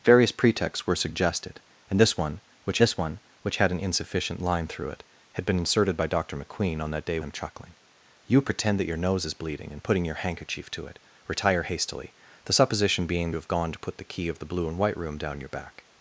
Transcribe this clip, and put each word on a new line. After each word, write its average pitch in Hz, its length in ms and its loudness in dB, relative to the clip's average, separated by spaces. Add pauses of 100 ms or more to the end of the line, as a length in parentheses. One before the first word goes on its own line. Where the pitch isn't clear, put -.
Various 120 280 8
pretexts - 560 2
were 90 80 2
suggested, 85 680 -2 (280)
and 98 100 2
this 110 180 6
one 80 240 -4 (220)
(which - 160 -4
this 117 180 4
one 82 220 -4 (220)
which - 160 -4
had 95 160 4
an 87 80 -2
insufficient 90 600 -4
line 87 280 0
through - 220 -6
it) - 120 -12 (300)
had - 120 -4
been 92 140 2
inserted 90 400 2
by 82 80 0
Doctor 80 320 -2
McQueen 80 460 -4
on 78 80 -4
that 78 140 -4
day 82 140 -2
him 76 120 -6
chuckling, - 440 -12 (500)
"You 123 160 6
pretend 104 380 0
that 92 80 0
your 82 100 -2
nose 90 300 0
is 78 80 -6
bleeding 76 360 -8
and 73 120 -12
putting 90 240 2
your 78 80 -4
handkerchief - 560 -8
to - 160 -10
it, - 120 -16 (280)
retire 90 340 2
hastily, - 540 -6 (300)
the - 80 -2
supposition 104 520 4
being 85 280 -2
you 80 60 -4
have 78 100 -8
gone 82 260 0
to - 60 -12
put - 180 -8
the - 80 -14
key 85 240 -4
of 78 80 -4
the - 80 -12
blue 85 240 -2
and 82 80 -4
white 101 220 0
room 78 180 -6
down 73 240 -8
your 67 80 -12
back." - 380 -12 (140)